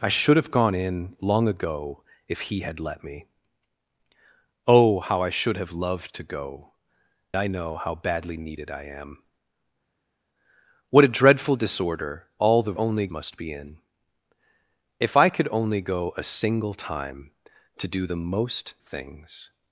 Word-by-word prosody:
"I - - +1
should 150 +1 +5
have 160 - +1
gone 115 -5 +3
in 90 0 -5
long 105 +4 +2
ago 75 -7 -5 0.2
if - - -6
he 100 -2 -4
had 80 -2 -8
let 80 -1 -8
me. 70 +1 -14 1.4
Oh, 120 -5 +7
how 90 0 -1
I 90 - -1
should 110 +5 -1
have 95 -3 -8
loved 90 +1 -6
to - - -8
go, 70 0 -11 0.6
I 100 +1 0
know 85 -5 -6
how 85 +1 -5
badly 85 +1 -5
needed 75 -2 -12
I 70 - -10
am. 70 0 -15 1.7
What 145 +2 +10
a 120 -4 +2
dreadful 135 +1 +6
disorder 85 - -2
all 115 +2 +5
the 105 -3 -5
only 110 -2 -1
must 80 -2 -5
be 80 -1 -9
in! 75 +2 -14 1.2
If - - -1
I - - +9
could - - -1
only 110 -2 -1
go 90 -1 -4
a - - -6
single 110 -2 0
time 70 -4 -9 0.5
to - - -4
do 95 -1 -4
the 90 -1 -5
most 100 +8 -3
things!" - - -13
90 Hz, 150 wpm, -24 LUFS, 80-110 Hz, 1.7 s, What